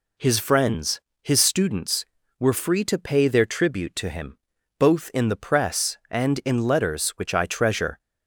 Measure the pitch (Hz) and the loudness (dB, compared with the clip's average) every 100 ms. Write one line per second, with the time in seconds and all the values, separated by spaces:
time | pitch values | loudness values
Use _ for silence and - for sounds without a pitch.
0 | _ _ 135 113 - 139 127 90 76 - | _ _ 0 0 2 2 2 -2 -4 -8
1 | _ _ - 139 - - 190 98 - - | _ _ -2 2 2 0 -2 -2 -4 -6
2 | - _ _ _ 127 127 - 185 214 185 | -8 _ _ _ 0 0 -2 -2 -2 -4
3 | - 143 139 120 110 - 170 101 85 - | 0 2 4 4 2 0 -2 -2 -8 -6
4 | 92 85 69 - _ _ _ _ 139 165 | -8 -8 -12 -16 _ _ _ _ 4 4
5 | - 127 117 101 - 147 107 - - - | -2 -2 0 -2 0 0 0 -2 -4 -6
6 | _ 120 131 139 - 123 117 151 87 76 | _ -4 -2 -2 -2 0 0 0 0 -2
7 | - - 92 90 87 - 113 - 76 - | -6 -6 -2 -2 -2 0 0 0 -4 -6
8 | _ _ | _ _